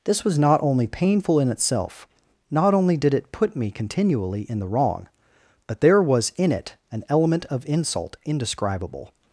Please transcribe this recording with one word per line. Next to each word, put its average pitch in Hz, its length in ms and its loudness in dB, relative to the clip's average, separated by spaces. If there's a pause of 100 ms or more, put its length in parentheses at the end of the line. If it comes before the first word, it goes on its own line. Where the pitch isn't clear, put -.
This 202 200 -2
was 175 140 2
not 147 240 4
only 131 240 2
painful 185 520 0
in 131 100 2
itself; - 580 -4 (420)
not 170 240 2
only 180 240 2
did 143 160 2
it - 180 -4
put 214 240 -2
me 110 160 -4
continually 107 760 -2
in 110 100 -4
the 95 100 -4
wrong; 98 400 -2 (580)
but - 140 -8
there 190 220 6
was 131 340 2
in 175 160 2
it - 240 -6 (140)
an 110 180 -8
element 165 380 2
of 127 200 -6
insult 147 580 -4
indescribable. 98 880 -6 (200)